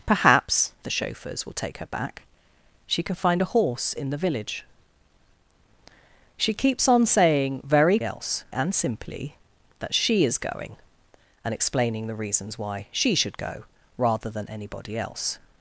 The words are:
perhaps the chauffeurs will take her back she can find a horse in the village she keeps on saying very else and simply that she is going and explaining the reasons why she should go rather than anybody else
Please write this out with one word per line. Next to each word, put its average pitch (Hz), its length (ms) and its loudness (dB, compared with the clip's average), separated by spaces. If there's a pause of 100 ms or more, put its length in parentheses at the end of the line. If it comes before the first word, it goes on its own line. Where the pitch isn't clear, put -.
perhaps - 640 4 (120)
the 123 80 -10
chauffeurs - 560 -6
will - 80 -12
take - 240 -6
her - 80 -8
back - 360 -6 (640)
she - 160 -2
can 180 120 -4
find 175 260 2
a 180 120 0
horse 151 400 2
in 139 180 -4
the 143 60 -2
village 147 480 -4 (1700)
she - 160 0
keeps 262 360 2
on 240 180 6
saying 143 600 4
very 151 360 6
else - 500 -6
and 151 200 0
simply - 640 -4 (440)
that - 140 -6
she 208 300 2
is 120 140 2
going - 380 -6 (680)
and 113 100 -4
explaining 113 540 -2
the 110 80 -6
reasons 107 440 -4
why 101 320 -8
she - 240 0
should - 220 -2
go 113 240 -8 (360)
rather 113 320 0
than 110 200 -8
anybody 104 480 -8
else - 420 -6 (220)